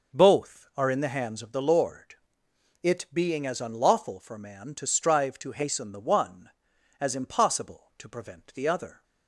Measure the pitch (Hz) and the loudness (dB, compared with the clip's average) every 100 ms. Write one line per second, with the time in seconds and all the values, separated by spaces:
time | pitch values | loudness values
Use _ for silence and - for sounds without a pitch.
0 | _ 131 190 156 - - _ - 131 131 | _ 6 8 8 0 -20 _ -2 0 0
1 | 143 135 117 107 107 135 139 170 107 - | -2 -4 -6 -8 -8 -4 2 4 2 -6
2 | _ - _ _ _ _ _ _ 170 180 | _ -20 _ _ _ _ _ _ -2 -2
3 | - 156 175 156 139 120 117 113 143 220 | -4 -2 -2 -2 -4 -6 -8 2 4 4
4 | - 95 - 110 104 98 117 147 143 - | 0 -14 -14 -14 -14 -16 -14 -10 -2 0
5 | 165 151 139 - 139 117 147 - 110 101 | 4 2 2 -6 -14 -6 -6 -4 -8 -10
6 | 120 196 101 90 82 _ _ _ _ _ | 0 0 0 -10 -20 _ _ _ _ _
7 | 139 131 127 - 220 - 104 82 _ _ | -6 -4 -4 0 2 0 -8 -16 _ _
8 | - 120 107 85 - - 139 175 92 - | -14 -14 -14 -18 -16 -4 -2 -2 -6 -16
9 | _ _ | _ _